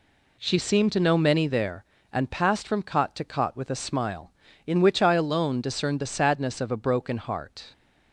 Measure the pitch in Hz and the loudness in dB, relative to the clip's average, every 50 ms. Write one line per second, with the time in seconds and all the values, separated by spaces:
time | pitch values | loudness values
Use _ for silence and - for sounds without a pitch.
0 | _ _ _ _ _ _ _ _ - - 185 175 - - 202 208 214 214 - 202 | _ _ _ _ _ _ _ _ -4 -2 -2 0 0 2 2 2 2 2 2 2
1 | 175 165 165 170 160 151 151 160 160 147 131 120 107 95 87 95 - _ _ _ | 4 4 4 4 4 4 4 4 2 2 0 0 0 -2 -4 -10 -16 _ _ _
2 | _ _ - 127 135 - - - 175 185 214 208 - - 220 208 190 - - 151 | _ _ -4 -4 -4 -2 -2 0 0 0 0 0 -2 -4 -4 -4 -4 -2 0 0
3 | 139 - _ - 156 _ - 143 123 92 - 127 131 - 135 - - - - 135 | 0 0 _ -10 -10 _ -2 -2 -2 -2 -2 -8 -6 -6 -6 -6 -6 -4 -4 -2
4 | 120 107 95 80 73 - _ _ _ - - _ _ - 165 180 180 196 196 - | -2 -4 -6 -8 -14 -18 _ _ _ -20 -20 _ _ 0 2 4 4 4 4 4
5 | 208 175 170 170 160 147 147 165 165 147 127 123 120 135 - - - 143 143 139 | 4 4 4 2 2 0 0 0 0 0 0 -2 -2 -4 -4 -2 -2 -2 -2 -2
6 | 139 127 - - 151 143 147 139 139 127 - - 127 110 123 110 - 135 123 123 | -4 -6 -2 2 2 2 2 2 -2 -6 -4 -4 -4 -4 -4 -2 0 0 0 0
7 | - - 123 113 - - 107 85 71 - _ - - - _ _ _ _ _ _ | -2 -4 -6 -6 -6 -6 -8 -8 -8 -12 _ -20 -20 -20 _ _ _ _ _ _
8 | _ _ | _ _